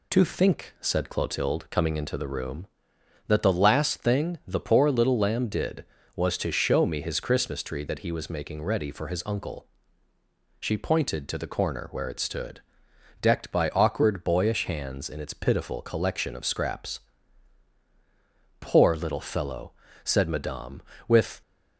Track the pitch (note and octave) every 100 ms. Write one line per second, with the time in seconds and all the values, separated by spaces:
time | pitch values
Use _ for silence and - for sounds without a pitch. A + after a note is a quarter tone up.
0 | _ F#3 F3+ - F#3+ C3 - _ - D#2+
1 | D2 - C2+ - C#2 D#2+ - - E2 D2+
2 | D2 C#2+ C#2+ C2+ C2 D2 F#2 _ _ _
3 | _ _ - G#2+ G2+ F2 G2+ B2+ D3+ -
4 | B2+ C3 E3 E3+ - F#2 - A2+ D3 B2
5 | A#2+ A#2+ G2+ A#2 A#2 F2 C2 - - _
6 | _ - F2+ - F2 - - C#3 B2 D2+
7 | D#2 D2+ - B2 - D#2 - C#2+ D2 D#2
8 | F2 E2 D2+ D#2 D2 D#2 D#2+ G#2+ D2 -
9 | D2+ F2 - G#2 - - - _ _ _
10 | _ _ _ _ _ _ - G#2+ - D#3+
11 | D3+ D2+ C#2+ E2 - - F2+ B1+ - C2+
12 | C2 A#1+ - D2+ A#1+ - _ _ _ _
13 | - - A2 - - F2+ D#2+ F#2+ A2 -
14 | G#2+ F#2+ - F2 G#2 A2+ - D#2 C2+ C2+
15 | - D#2 D2 - - G2+ - A#1+ - E2
16 | F#2 - - A#1+ - - C#2+ G1+ - -
17 | _ _ _ - _ _ _ _ _ _
18 | _ _ _ _ _ _ - E3 G2+ D#2
19 | E2 D2 - E2+ C#2+ B1 A1+ _ - -
20 | - - F2 D2+ D2+ B1+ A#1 C2 - -
21 | - A2+ - - _ _ _